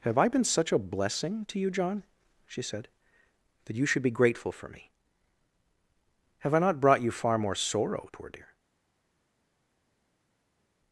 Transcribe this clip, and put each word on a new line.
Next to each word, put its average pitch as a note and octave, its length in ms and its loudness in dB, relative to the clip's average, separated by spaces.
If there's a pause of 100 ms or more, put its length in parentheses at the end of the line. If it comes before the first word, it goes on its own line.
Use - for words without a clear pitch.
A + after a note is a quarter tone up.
"Have A2+ 160 0
I E3 100 6
been B3 160 2
such - 280 0
a F3+ 80 2
blessing G#2 640 -4
to - 140 -6
you, F#3+ 100 0
John," F#3+ 340 -2 (440)
she - 160 -8
said, A2 240 -8 (760)
"that A2+ 100 -8
you B2+ 100 2
should C#3+ 160 2
be B2+ 80 2
grateful A#2 420 4
for - 160 -14
me? - 240 -20 (1500)
Have D3 160 0
I D#3+ 40 4
not F3 200 0
brought C3 240 6
you A#2 80 0
far A2+ 260 0
more G#2 160 0
sorrow - 560 -2
poor - 240 -16
dear?" - 240 -20 (2500)